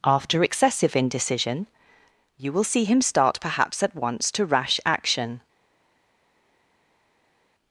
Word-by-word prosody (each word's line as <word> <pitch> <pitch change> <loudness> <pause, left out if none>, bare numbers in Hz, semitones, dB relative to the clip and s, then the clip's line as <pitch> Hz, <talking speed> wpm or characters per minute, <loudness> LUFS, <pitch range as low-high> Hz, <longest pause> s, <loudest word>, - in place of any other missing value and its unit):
After 140 +5 +2
excessive 240 - +2
indecision, 130 - -1 0.7
you 140 +1 -6
will 205 +4 +1
see 230 0 +1
him 245 +5 +3
start - - +2
perhaps - - -2
at 200 - 0
once 120 -1 -2
to 210 -1 -1
rash 130 -6 +1
action." 120 -6 -1
140 Hz, 110 wpm, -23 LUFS, 125-205 Hz, 0.7 s, him